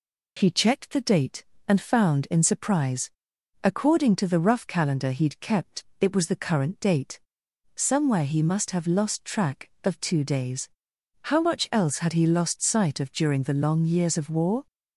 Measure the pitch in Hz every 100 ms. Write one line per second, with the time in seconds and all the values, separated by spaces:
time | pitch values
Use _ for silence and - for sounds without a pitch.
0 | _ _ _ - 190 - 208 269 - 285
1 | 247 180 131 - _ - - 196 - 240
2 | 190 143 139 170 165 202 - 185 135 127
3 | - _ _ _ _ _ 202 - 285 330
4 | 285 185 185 175 175 240 - 175 147 135
5 | 131 131 156 - - 214 - - - _
6 | 196 196 165 185 - 151 135 196 208 156
7 | - - _ _ _ _ _ - - 277
8 | 294 196 139 156 156 196 - 180 170 180
9 | 214 - - - 165 - - _ 196 175
10 | - 165 139 135 127 127 - _ _ _
11 | _ _ - 302 330 - - 226 160 -
12 | 170 165 165 170 170 - - 226 175 -
13 | 139 - 156 139 135 139 147 160 165 170
14 | 170 165 147 160 170 240 - _ _